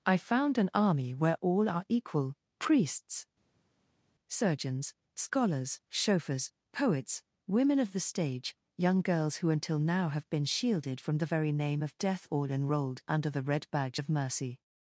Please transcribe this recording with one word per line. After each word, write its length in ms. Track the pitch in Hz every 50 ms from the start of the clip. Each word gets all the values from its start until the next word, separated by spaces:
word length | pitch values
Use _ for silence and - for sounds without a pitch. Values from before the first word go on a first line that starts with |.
| _
I 140 | 196 185
found 400 | 175 - - 240 254 285 294 262
an 140 | 240 196 185 -
army 400 | 202 208 202 165 139 127 123 127
where 240 | 131 156 165 165 -
all 280 | - 180 180 202 214 214
are 160 | 170 170 -
equal 460 | - 233 240 _ - - 151 135 135 139 _ _ _ _
priests, 720 | _ - - 320 269 180 127 - - _ _ - - - _ _ _ _ _ _ _ _ _ _ _ _ _ _ _ _ _ _ _ _
surgeons, 680 | _ - - 240 185 151 127 - 135 131 135 139 - - _ _ _ _
scholars, 640 | - - - - 277 247 202 156 131 131 131 - - _ _
chauffeurs, 640 | - - - 220 202 170 - - 139 131 - - _ _ _ _
poets, 520 | - - 285 247 165 135 - - - - _ _ _ _ _
women 320 | - 185 233 269 285 285 277
of 140 | 254 196 190
the 60 | 190
stage, 560 | - - - - 170 139 127 127 - - - _ _ _ _
young 240 | - 175 180 185 185
girls 360 | 175 - 175 165 156 151 -
who 120 | - - 160
until 300 | 156 151 - - 156 147
now 300 | 151 160 175 190 180 156
have 200 | 139 151 - _
been 160 | 165 151 147
shielded 560 | 139 - - - 247 220 165 135 135 131 127
from 160 | - - 151
the 80 | 151
very 300 | 170 147 170 156 156 151
name 280 | 147 147 147 147 147 147
of 160 | 151 143 _
death 300 | _ 202 190 190 180 - -
all 220 | - 143 143 135
enrolled 520 | 139 135 139 139 147 147 139 131 131 127 _
under 240 | - 156 156 151 151
the 120 | 139 143
red 260 | 131 143 143 151 - _
badge 300 | - 147 135 131 -
of 100 | - 139
mercy. 540 | - 156 147 135 131 - - 139 123 123 _ _ _ _ _